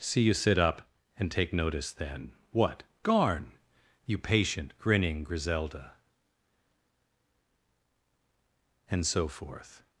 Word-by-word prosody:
See 125 - +3
you 110 -1 +6
sit 100 0 +4
up 80 -3 +3 0.3
and - - -3
take 90 -1 0
notice 80 -5 -1
then, 65 -2 -9 0.2
what? - - +1 0.2
Garn! - - +3 0.6
You 105 - -1
patient, 105 -1 +1
grinning 90 -8 +2
Griselda..." 80 0 -4 3.0
and 90 -3 -1
so 80 +1 +2
forth. 70 -2 -14
85 Hz, 100 wpm, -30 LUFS, 75-95 Hz, 3.0 s, you